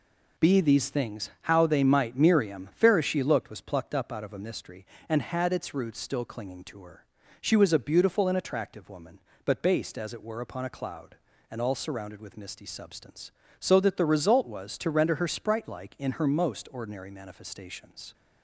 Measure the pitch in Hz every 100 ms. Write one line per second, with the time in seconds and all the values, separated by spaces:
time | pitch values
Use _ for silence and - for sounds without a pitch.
0 | _ _ _ _ 175 196 151 139 - 147
1 | 117 104 - _ - 165 165 147 135 139
2 | 120 127 160 170 107 98 95 - 226 196
3 | 143 139 135 147 - 107 - 139 - 143
4 | - 113 104 98 107 - - 92 - -
5 | - 156 123 170 180 175 - 143 117 -
6 | - 127 120 - 98 90 90 101 90 -
7 | _ _ _ _ - 220 196 156 135 165
8 | 180 - 185 185 - 120 104 107 92 92
9 | 82 90 _ _ - 135 180 170 - -
10 | 107 113 110 113 120 131 127 - 104 85
11 | 95 - _ _ _ 113 123 135 - 127
12 | 104 104 104 - 101 - 101 - 87 -
13 | - - - _ _ _ - 190 190 -
14 | 156 151 160 262 127 104 101 - 165 151
15 | 160 143 170 - - 220 - 90 98 -
16 | 139 - 139 151 170 98 - 127 110 101
17 | 98 98 95 - - - 90 - - -
18 | - _ _ _